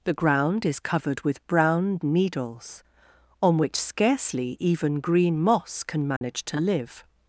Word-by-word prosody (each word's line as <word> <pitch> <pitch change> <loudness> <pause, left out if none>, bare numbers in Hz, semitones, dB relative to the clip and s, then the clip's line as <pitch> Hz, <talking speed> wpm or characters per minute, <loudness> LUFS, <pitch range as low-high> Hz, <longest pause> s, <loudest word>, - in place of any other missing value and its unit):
The 175 -5 -1
ground 160 +6 +2
is 150 -5 -1
covered 155 -4 -3
with 145 -3 -3
brown, 170 +3 +2
needles, 145 -8 -2 0.6
on 175 -3 +5
which 155 -4 0
scarcely 210 - 0
even 155 -4 0
green 175 0 +2
moss 220 +8 +1
can 150 -3 -3
manage 125 -2 -4
to 150 - -3
live. 170 -9 -2
160 Hz, 140 wpm, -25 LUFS, 140-175 Hz, 0.6 s, on